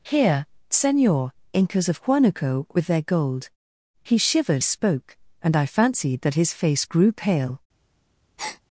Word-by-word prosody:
"Here, 155 - +1 0.2
senor. 235 - +2 0.2
Incas 185 0 0
of 170 -3 -3
Huanuco 175 - +1
with 175 -3 -1
their 165 -3 +1
gold." 145 -6 -3 0.5
He 235 -2 +1
shivered 220 - +2
spoke, 155 - -1 0.2
and 160 -1 +1
I 145 - +2
fancied 175 - 0
that 150 -2 -1
his 170 0 +1
face 150 -6 0
grew 180 +7 +3
pale. 140 - -3
170 Hz, 130 wpm, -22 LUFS, 140-215 Hz, 0.5 s, grew